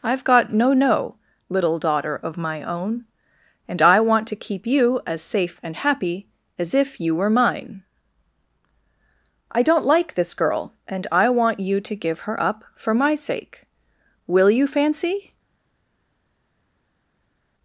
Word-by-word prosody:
I've 255 Hz, +3 st, -2 dB
got 245 Hz, -3 st, +4 dB
no 240 Hz, +5 st, +3 dB
no 275 Hz, -, +2 dB, 0.3 s
little 170 Hz, -3 st, 0 dB
daughter 150 Hz, -2 st, -1 dB
of 160 Hz, -, -8 dB
my 160 Hz, -3 st, -5 dB
own, 205 Hz, +8 st, -5 dB, 0.6 s
and 180 Hz, -, -5 dB
I 180 Hz, +4 st, +8 dB
want 225 Hz, 0 st, +2 dB
to 215 Hz, -, -5 dB
keep 200 Hz, -2 st, -9 dB
you 250 Hz, 0 st, +2 dB
as 165 Hz, -1 st, -4 dB
safe 175 Hz, 0 st, -1 dB
and 160 Hz, -1 st, -9 dB
happy 200 Hz, -, -2 dB, 0.3 s
as 175 Hz, -1 st, -3 dB
if 275 Hz, 0 st, 0 dB
you 165 Hz, -1 st, -1 dB
were 195 Hz, +5 st, 0 dB
mine. 235 Hz, -2 st, 0 dB, 1.7 s
I 240 Hz, -, +2 dB
don't 320 Hz, +3 st, +3 dB
like 330 Hz, +5 st, +2 dB
this 175 Hz, -1 st, +2 dB
girl, -, -, -2 dB
and 190 Hz, -1 st, -6 dB
I 185 Hz, +7 st, +4 dB
want 230 Hz, -4 st, +1 dB
you 195 Hz, +1 st, -1 dB
to 215 Hz, +1 st, -7 dB
give 165 Hz, -4 st, -5 dB
her 220 Hz, +2 st, -5 dB
up 215 Hz, +1 st, -2 dB
for 220 Hz, -, -3 dB
my 285 Hz, +6 st, +2 dB
sake. 445 Hz, +10 st, -4 dB, 0.6 s
Will 185 Hz, +2 st, +4 dB
you, 250 Hz, +7 st, +4 dB
Fancy?" 305 Hz, +7 st, -1 dB
215 Hz, 145 wpm, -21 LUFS, 175-260 Hz, 1.7 s, I